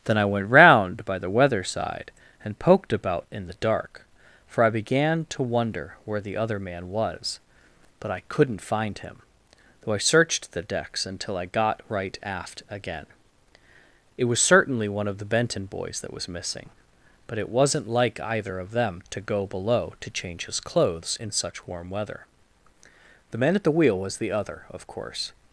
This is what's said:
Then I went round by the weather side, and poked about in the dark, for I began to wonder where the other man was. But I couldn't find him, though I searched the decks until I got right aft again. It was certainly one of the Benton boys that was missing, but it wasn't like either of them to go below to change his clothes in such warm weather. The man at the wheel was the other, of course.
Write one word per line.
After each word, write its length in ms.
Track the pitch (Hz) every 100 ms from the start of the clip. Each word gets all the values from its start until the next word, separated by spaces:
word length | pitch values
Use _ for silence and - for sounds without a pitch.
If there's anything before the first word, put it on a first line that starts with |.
Then 120 | - 107
I 80 |
went 240 | 101 101 98
round 560 | 135 170 127 92 -
by 140 | - 95
the 100 | 92
weather 340 | 107 139 104
side, 480 | 92 - 82 - - _ - _
and 140 | 107 104
poked 340 | - 190 -
about 340 | 104 98 87 -
in 140 | 104
the 100 | 87 -
dark, 420 | 110 107 - - - _ - - _
for 160 | -
I 80 | 113
began 560 | 113 104 131 156 165 160
to 140 | -
wonder 480 | 123 117 117 90 76 -
where 160 | - 104
the 140 | 101
other 240 | 98 113 104
man 300 | 95 87 90
was. 500 | 101 101 - - - _ _ _ _ _ _
But 100 | 107
I 140 | 92 _
couldn't 360 | - 139 98
find 340 | - 107 110 92
him, 200 | - - _ _ _ _ _ _
though 100 | -
I 60 | 104
searched 540 | - 160 165 - -
the 100 | 87
decks 420 | 104 90 - -
until 320 | 95 95 - 92
I 80 |
got 380 | 90 113 110 - -
right 300 | 104 95 -
aft 400 | 104 92 - - -
again. 360 | 104 95 80 60 - _ _ _ _ _ - _ _ _ -
It 60 |
was 180 | 123 120
certainly 460 | - 185 - 123 104
one 200 | 101 104
of 120 | 101
the 60 |
Benton 420 | 101 113 120 104 95
boys 320 | 90 87 -
that 120 | -
was 140 | - -
missing, 420 | 87 - - - _ _ _ _ _ -
but 100 | 107
it 120 | -
wasn't 380 | 117 143 156 107
like 320 | 117 123 -
either 360 | - 113 98 92
of 140 | 92
them 320 | 117 117 87 -
to 100 | -
go 240 | 101 104
below 480 | 98 98 98 120 82 -
to 80 | -
change 380 | - 92 85 -
his 120 | -
clothes 600 | - 170 127 82 - -
in 120 | 113
such 340 | - 87 - -
warm 220 | 90 87
weather. 320 | 98 104 - - _ _ _ _ _ - _ - - _
The 60 | 113
man 200 | 135 196
at 80 |
the 60 | 160
wheel 280 | 156 147 92
was 180 | 95 -
the 140 | 110
other, 320 | 104 92 80 -
of 160 | - -
course. 460 | - 58 - - - _